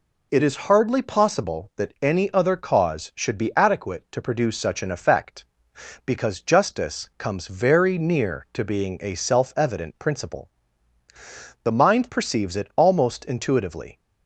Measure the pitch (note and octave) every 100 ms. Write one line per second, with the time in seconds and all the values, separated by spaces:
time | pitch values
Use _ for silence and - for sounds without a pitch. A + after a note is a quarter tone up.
0 | _ _ _ C3+ D3 - - G3+ A3 C4
1 | - G#3 G#3 - G2 D#2+ F#2+ - G2+ _
2 | C#3 F3 G3 F#3+ F3+ F3+ - A#2 F2 D#2+
3 | - - - G#2 A2 - G#3 G3+ - F2
4 | _ - A#2+ A#2 A#2 - G#2 F2+ F#2+ F2+
5 | - A2 - - _ _ _ - - -
6 | - A#2+ A2+ F#2 - E3+ G3+ - D#2+ -
7 | - _ A#2 F#2+ - F#2+ A#2+ E3 F#3 F#3
8 | D#3+ E3 G#2 C#2+ - - G#2+ G2+ F#2 F#2
9 | G2+ F#2 - B2+ C3 - D3 F#2+ D#2+ -
10 | D#3 D3 - C2+ - _ _ _ _ _
11 | _ - - - - _ - A2+ D#3+ A#3
12 | A#3+ - - A#2 G2 G2 - - F3 F3+
13 | B2 - - B2 - C3 F#2+ D#2+ A#1+ -
14 | _ _